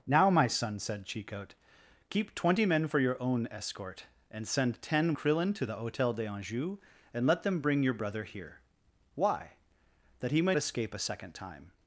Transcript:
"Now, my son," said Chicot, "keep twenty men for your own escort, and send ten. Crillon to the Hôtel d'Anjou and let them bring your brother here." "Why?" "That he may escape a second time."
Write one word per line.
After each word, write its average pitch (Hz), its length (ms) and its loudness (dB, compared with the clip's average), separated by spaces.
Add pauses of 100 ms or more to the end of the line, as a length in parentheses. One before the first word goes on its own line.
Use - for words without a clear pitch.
"Now, 170 240 6
my 160 180 6
son," 107 320 -2
said 101 260 -6
Chicot, 101 500 -10 (540)
"keep 208 260 -2
twenty 180 300 2
men 160 220 2
for 151 140 0
your 127 220 2
own 123 300 0
escort, 95 540 -10 (260)
and 107 160 -8
send 123 340 0
ten. 156 320 2
Crillon 165 420 0
to 131 120 -2
the 104 100 -6
Hôtel 117 400 0
d'Anjou 110 640 -4 (340)
and 120 140 0
let 170 180 4
them 190 160 0
bring 143 220 2
your 131 120 2
brother 110 300 -4
here." 87 360 -14 (560)
"Why?" 170 380 -2 (680)
"That 127 120 -2
he 156 100 4
may 190 140 2
escape 117 380 -2
a 98 40 -8
second 95 360 -8
time." 87 380 -14 (140)